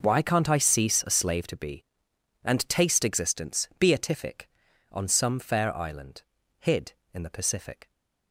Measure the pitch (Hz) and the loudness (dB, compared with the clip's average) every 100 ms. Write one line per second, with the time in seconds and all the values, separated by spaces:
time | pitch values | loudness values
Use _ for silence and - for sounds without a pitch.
0 | 107 123 - 175 156 147 - - 110 - | 4 2 2 2 4 2 4 2 2 0
1 | - - 90 85 - - 76 71 _ _ | 2 0 2 -2 -4 -10 -10 -10 _ _
2 | _ _ _ _ - 127 - - 175 - | _ _ _ _ -2 -2 0 2 2 2
3 | 113 - 85 - 80 - - _ 185 147 | 0 0 -4 -4 -4 -4 -6 _ 4 4
4 | - 156 - - - _ _ _ _ - | 0 -4 -6 -12 -20 _ _ _ _ -6
5 | 98 - 123 127 - 110 110 - 82 71 | 0 0 2 -2 -2 0 0 -4 -8 -8
6 | 67 - _ _ _ _ - 120 67 _ | -14 -18 _ _ _ _ 0 0 -2 _
7 | _ 92 82 - - - - 64 - _ | _ -10 -8 -4 -4 -4 -10 -16 -20 _
8 | _ _ _ | _ _ _